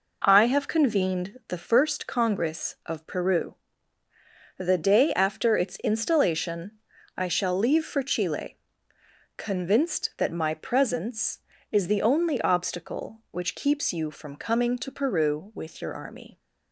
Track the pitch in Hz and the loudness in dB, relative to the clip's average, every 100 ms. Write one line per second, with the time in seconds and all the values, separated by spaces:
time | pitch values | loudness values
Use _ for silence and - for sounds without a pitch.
0 | _ _ - 196 240 277 277 320 277 196 | _ _ 4 6 6 2 0 2 4 2
1 | 185 185 185 233 - 175 - 226 302 - | 0 -2 -4 -10 -8 -8 2 2 2 -4
2 | - 247 226 185 160 156 - - - 156 | -6 0 0 0 -2 -4 -8 -10 -8 -8
3 | - 180 180 180 - - _ _ _ _ | -4 -2 2 2 0 -12 _ _ _ _
4 | _ _ _ _ - _ 175 180 196 208 | _ _ _ _ -20 _ 0 2 6 6
5 | 311 - 196 - 233 214 196 - 214 220 | 6 2 0 0 0 2 0 -2 -2 0
6 | - 320 202 160 - 170 208 _ _ _ | 2 4 4 0 -4 -6 -8 _ _ _
7 | _ - 185 - 185 185 233 320 311 277 | _ -6 -4 -2 0 2 2 2 2 -4
8 | 262 - 185 151 - _ _ _ _ _ | -2 -2 0 -2 -6 _ _ _ _ _
9 | _ _ _ - - 185 175 220 339 - | _ _ _ -12 -4 -4 2 2 2 -2
10 | - - 180 170 156 160 - 247 269 165 | -8 -2 -2 0 -2 -4 -2 2 2 0
11 | 202 240 - - _ _ _ 208 175 208 | -4 -4 -4 -6 _ _ _ 0 2 2
12 | 226 302 339 294 - 180 - - - - | 2 2 0 -2 0 0 -2 -8 -8 -8
13 | - 220 _ - 175 - 285 285 - 170 | -8 -14 _ -6 -6 -2 -2 0 -2 -2
14 | 156 - 147 143 - 233 240 247 - - | -4 -6 -14 -12 -2 0 0 -2 -6 -4
15 | 277 185 151 147 196 190 160 - 165 - | 0 2 2 0 -6 -10 -10 -8 -8 -6
16 | 147 - - - _ _ _ | -10 -12 -16 -20 _ _ _